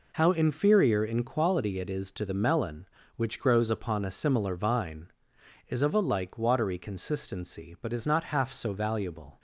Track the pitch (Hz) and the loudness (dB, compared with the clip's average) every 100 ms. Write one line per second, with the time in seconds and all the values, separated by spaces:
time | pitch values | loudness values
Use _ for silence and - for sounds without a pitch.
0 | _ - 165 170 160 - 202 208 135 104 | _ 2 2 4 0 4 6 6 6 4
1 | 107 117 123 - 165 180 110 92 90 95 | 2 -2 -2 0 2 2 0 -2 -4 -4
2 | 98 - 98 95 117 160 92 76 - _ | -6 -6 -4 0 2 2 0 -6 -16 _
3 | - - 113 - 135 120 110 107 - 104 | -20 -4 -4 0 4 4 4 0 0 -2
4 | 98 - 151 127 98 90 104 120 85 78 | -2 -2 0 2 0 -2 0 0 -2 -8
5 | 85 _ _ _ - - _ 123 147 202 | -14 _ _ _ -20 -20 _ 0 2 2
6 | 175 98 92 - 113 127 104 90 - 95 | 0 -2 -2 -2 0 2 0 -2 -6 -8
7 | - 147 - 95 87 - 80 87 113 117 | -4 -4 -4 -8 -8 -10 -14 -10 -6 -4
8 | 143 156 - 147 127 - 110 98 107 110 | 0 -2 0 -4 -2 -4 -4 -2 -2 0
9 | 92 80 71 - | -4 -6 -16 -18